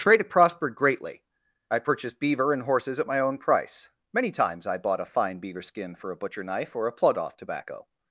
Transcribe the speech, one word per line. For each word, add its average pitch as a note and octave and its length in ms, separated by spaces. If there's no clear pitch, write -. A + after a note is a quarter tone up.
Trade G#3 300
prospered E3+ 420
greatly, C3 520
I A#2 80
purchased B2+ 420
beaver C#3+ 340
and C3 100
horses C3 360
at D3+ 60
my C3+ 140
own C3+ 180
price. - 540
Many A3+ 200
times F2 340
I F#2 140
bought F#2+ 200
a F2+ 60
fine F#2+ 320
beaver F#2 240
skin F2+ 320
for F#2+ 160
a F2+ 60
butcher G2 280
knife G2 320
or A2+ 120
a A#2+ 40
plug C3 280
off D#2+ 180
tobacco. C#2+ 480